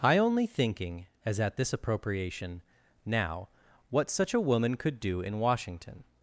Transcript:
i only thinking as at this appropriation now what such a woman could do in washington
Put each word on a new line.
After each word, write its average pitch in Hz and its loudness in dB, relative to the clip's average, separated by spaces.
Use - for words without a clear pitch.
i 143 6
only 233 4
thinking 92 -2
as 104 0
at 104 0
this 131 0
appropriation 95 -4
now 95 -2
what 143 2
such - 0
a 240 4
woman 123 4
could 139 -4
do 92 0
in 101 -4
washington 110 -2